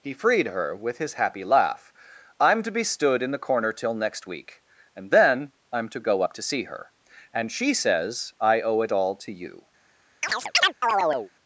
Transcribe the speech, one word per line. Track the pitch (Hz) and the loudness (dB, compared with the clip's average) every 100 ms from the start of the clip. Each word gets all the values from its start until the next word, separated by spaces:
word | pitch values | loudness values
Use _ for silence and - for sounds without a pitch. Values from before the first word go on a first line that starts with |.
He | 139 | -12
freed | 135 220 233 120 | 0 2 4 2
her | 92 78 | -2 -4
with | 95 113 123 | -4 -6 -4
his | 151 | -8
happy | - 104 95 | -2 -2 -2
laugh. | 92 135 87 - - _ - - - _ | 4 4 4 -2 -14 _ -20 -20 -20 _
"I'm | 156 220 | 2 4
to | 220 | -2
be | 208 | -4
stood | 214 - 147 127 | -4 0 2 2
in | 127 | -2
the | 139 | -6
corner | - 127 110 | -2 0 0
till | 110 117 | -2 -4
next | 113 107 - | -2 -4 -6
week, | 95 82 - - _ _ _ | -12 -12 -12 -20 _ _ _
and | - 98 | -18 2
then | 196 165 127 143 _ _ | 6 6 2 -4 _ _
I'm | 120 113 | -6 -6
to | 131 | -4
go | 110 98 | 0 2
up | 92 | 0
to | - | -2
see | - 139 | -6 -6
her. | 98 - - _ _ - - | -6 -12 -16 _ _ -20 -8
And | 117 113 | -6 -6
she | - 269 | -2 -2
says | 269 113 85 90 120 - _ | 0 2 2 0 -6 -12 _
I | 110 113 | 2 4
owe | 110 110 | 2 0
it | 110 | 2
all | 101 95 101 | 0 0 -4
to | - | -12
you!" | 92 87 50 _ _ _ _ _ _ - 233 - - 381 - 240 208 170 135 101 _ | -12 -12 -14 _ _ _ _ _ _ -6 -6 -4 0 0 0 0 2 2 0 -6 _